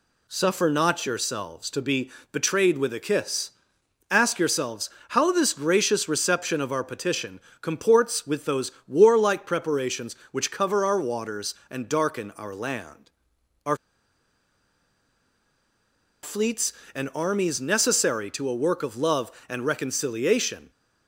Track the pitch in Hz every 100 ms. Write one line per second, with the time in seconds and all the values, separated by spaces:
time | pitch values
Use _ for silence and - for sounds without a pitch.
0 | _ _ _ - 190 - 170 147 170 -
1 | 139 113 - 113 87 82 - 143 127 135
2 | 127 - - 147 - 190 190 147 135 117
3 | - 202 - - - _ _ _ _ _
4 | _ 202 233 - 160 - 127 110 - -
5 | - 233 330 359 285 - 147 190 208 208
6 | - 151 - 175 - 156 131 135 127 123
7 | 180 160 104 92 - _ - 160 214 226
8 | 226 - 139 147 151 135 123 - - 135
9 | 220 233 208 190 - 170 160 143 127 -
10 | 117 - - 131 - - 196 202 196 202
11 | 127 120 110 104 101 - _ 127 110 156
12 | 151 123 104 - 104 98 123 123 80 -
13 | _ _ _ _ _ _ 147 147 _ _
14 | _ _ _ _ _ _ _ _ _ _
15 | _ _ _ _ _ _ _ _ _ _
16 | _ _ - 208 226 226 - - - 135
17 | 135 147 170 202 180 123 131 214 - -
18 | 170 113 101 - 139 120 156 175 139 107
19 | 156 147 113 - - 123 131 147 135 -
20 | 139 113 143 240 - 90 71 _ _ _